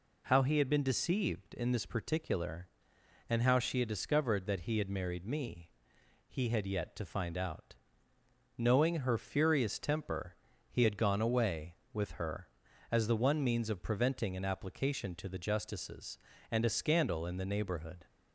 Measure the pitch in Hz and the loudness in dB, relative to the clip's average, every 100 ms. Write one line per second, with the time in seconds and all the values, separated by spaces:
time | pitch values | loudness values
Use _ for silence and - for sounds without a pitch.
0 | _ _ - 131 131 151 135 147 135 127 | _ _ 2 4 6 4 4 2 2 0
1 | - 202 156 82 - - 120 123 - 117 | 0 0 0 -2 -8 -4 0 0 0 -6
2 | - 160 - 92 85 82 90 _ _ _ | -2 -4 0 -2 -2 -6 -12 _ _ _
3 | _ - - 117 123 127 - 127 117 104 | _ -20 -2 2 4 2 2 -2 -2 -4
4 | - 151 135 101 92 95 110 110 98 98 | 0 0 2 0 0 -2 0 -2 0 -2
5 | 92 90 95 151 120 85 82 _ _ _ | -2 -4 -4 -4 -6 -8 -18 _ _ _
6 | _ _ _ - 120 113 98 95 - - | _ _ _ -4 0 0 0 -2 -2 -6
7 | 98 101 87 85 90 78 _ - _ _ | -4 -2 -2 -2 -4 -6 _ -20 _ _
8 | _ _ _ _ _ - 117 131 160 170 | _ _ _ _ _ 0 4 4 4 2
9 | 127 113 - 143 160 151 113 - - 156 | 0 0 0 2 4 4 0 -2 -2 -2
10 | - 78 85 - _ _ _ - 113 107 | -2 -4 -6 -16 _ _ _ 2 2 4
11 | 107 101 113 123 110 80 82 - _ 107 | 2 4 2 2 2 0 -6 -14 _ -2
12 | 104 - 80 80 - _ _ - - 117 | -2 -2 -4 -4 -10 _ _ -20 -2 0
13 | 110 113 127 156 131 117 110 98 - 101 | 2 2 2 2 2 0 0 -4 -2 0
14 | 123 135 101 92 95 95 95 - 139 139 | 0 0 -4 -2 -2 -2 -6 -2 -2 -2
15 | 101 85 92 90 104 104 - 95 - 85 | -6 -6 -6 -6 -2 -2 -2 -8 -8 -12
16 | - - - - - 113 113 - - 165 | -12 -16 -18 -20 -4 0 0 0 0 2
17 | 127 82 85 92 95 104 104 85 82 85 | 2 0 -2 -2 -2 -2 0 -4 -4 -12
18 | - _ _ | -18 _ _